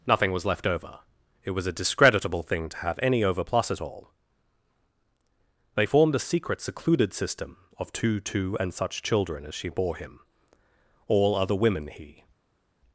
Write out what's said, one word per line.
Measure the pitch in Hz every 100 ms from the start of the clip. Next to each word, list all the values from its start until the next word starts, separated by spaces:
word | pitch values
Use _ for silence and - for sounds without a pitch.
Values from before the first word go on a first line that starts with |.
| -
Nothing | 117 202
was | 92
left | 95 90
over, | 101 85 - - _ _ _ _
it | -
was | 95 90
a |
discreditable | 85 90 - 139 107 92 85
thing | - 85 80
to | -
have | 85 -
any | 131 123
overplus | 98 90 85 120 -
at | 92
all. | 76 - - _ _ _ _ _ _ _ _ _ _ _ _ _ _ _ _
They | -
formed | 107 139 160
a | 135
secret | - 170 127 101
secluded | - - - 160 104
system | - 92 - 71 - _ -
of | 95
two, | - 117 104
two | - 101 95 101
and | 92
such | - 92 -
children | - 110 90 73
as | 73
she | - 87
bore | 87 90
him. | 80 73 64 _ _ _ _ _ _ _ _ -
All | 104 101
other | 101 95
women | 98 110 87 73
he | - 76 - _ _ _ _ _ _ _